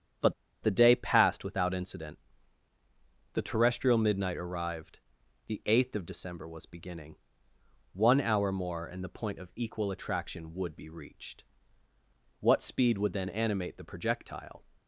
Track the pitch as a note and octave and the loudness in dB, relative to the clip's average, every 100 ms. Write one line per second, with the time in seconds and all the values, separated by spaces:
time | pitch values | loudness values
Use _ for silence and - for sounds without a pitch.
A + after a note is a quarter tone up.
0 | _ _ G#2+ - _ _ A2 F#2+ A#2+ B2 | _ _ 2 2 _ _ 0 6 6 6
1 | - A#2 G2 - F#2+ F#2+ F2+ F#2 F2+ F2 | 4 4 4 2 -6 0 0 0 -4 -8
2 | D#2 C#2+ _ _ _ _ _ _ _ _ | -10 -12 _ _ _ _ _ _ _ _
3 | _ _ _ - - A2 A#2+ - C3 A#2 | _ _ _ -6 -2 2 2 4 4 6
4 | G#2+ G2 F#2 D#2 F2 F2+ E2+ E2 D#2 - | 4 2 0 -2 -4 -4 -4 -4 -10 -20
5 | _ _ _ _ - A2 - A#2 B2 G#2 | _ _ _ _ -8 -4 2 2 2 -4
6 | F2 F#2 F#2 E2+ E2 E2 - E2+ F2+ E2 | -6 -10 -8 -8 -10 -12 -12 -12 -10 -10
7 | D#2 - _ _ _ _ _ _ _ F#2 | -12 -16 _ _ _ _ _ _ _ 2
8 | A2+ C3+ G#2+ G#2+ G2+ F#2+ F2+ E2 D#2+ F#2 | 4 4 2 2 2 0 -2 -4 -6 -8
9 | F#2 - G#2+ F#2+ F#2 - A#2 - G2+ F#2 | -8 -6 -6 -6 -12 -6 -6 -2 -2 -2
10 | - F#2 - F#2 D#2+ E2 F2+ D#2 D#2 G#2 | -4 -4 -4 -10 -8 -4 -6 -6 -12 -12
11 | C#2 - - - _ _ _ _ _ _ | -14 -14 -16 -16 _ _ _ _ _ _
12 | _ _ _ _ A2 C3+ - - B2 G#2 | _ _ _ _ 2 2 0 0 2 2
13 | G2+ F#2+ F#2 G#2+ A2+ G2 F2+ - E2 F2+ | 0 -2 -4 -2 -2 -2 -4 -8 -14 -6
14 | A2 A#2+ - D2+ - - _ _ | -4 -4 -6 -12 -12 -18 _ _